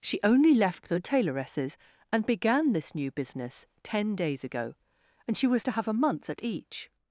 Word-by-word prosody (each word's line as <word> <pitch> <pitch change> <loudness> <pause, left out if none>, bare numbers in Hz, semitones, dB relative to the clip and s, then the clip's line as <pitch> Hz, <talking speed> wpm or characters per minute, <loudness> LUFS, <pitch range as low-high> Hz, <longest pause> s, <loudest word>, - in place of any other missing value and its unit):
She - - -2
only 275 +9 +7
left 195 -6 +1
the 170 - +1
tailoresses 145 - -1 0.4
and 225 -1 +2
began 245 +5 +3
this 160 -3 -3
new 140 -3 -3
business 130 -2 -6 0.2
ten 210 -1 -1
days 150 -8 -3
ago. 120 -3 -6 0.5
And 225 - -1
she 265 - +4
was 245 -1 +2
to 255 - 0
have 225 0 -2
a 220 +3 0
month 300 -3 0
at - - -7
each." 235 - -7
210 Hz, 185 wpm, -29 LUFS, -, 0.5 s, only